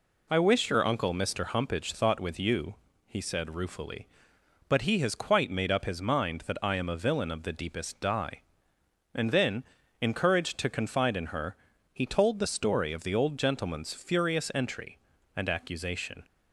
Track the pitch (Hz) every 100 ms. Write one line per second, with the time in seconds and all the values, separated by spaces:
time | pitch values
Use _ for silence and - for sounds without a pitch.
0 | _ _ _ 160 180 240 - 117 - 117
1 | 95 90 95 - 90 117 135 85 - -
2 | 113 107 87 80 95 113 76 - _ _
3 | _ 101 - 87 80 82 90 - 73 -
4 | - - - _ _ _ _ 139 180 214
5 | 123 - - 202 139 92 95 98 - 87
6 | 98 143 92 80 - 90 101 95 87 82
7 | 120 156 85 80 82 80 82 82 - -
8 | 98 110 82 - _ _ _ _ _ _
9 | _ - 113 160 165 104 - _ _ _
10 | 117 113 175 185 165 - 123 - 110 139
11 | 127 95 82 82 76 - _ _ _ -
12 | 131 - 214 214 202 - 107 160 78 80
13 | 90 104 147 143 139 139 92 78 78 -
14 | - 175 170 160 - 139 127 - - -
15 | _ _ _ - 92 85 - 85 87 87
16 | - - - _ _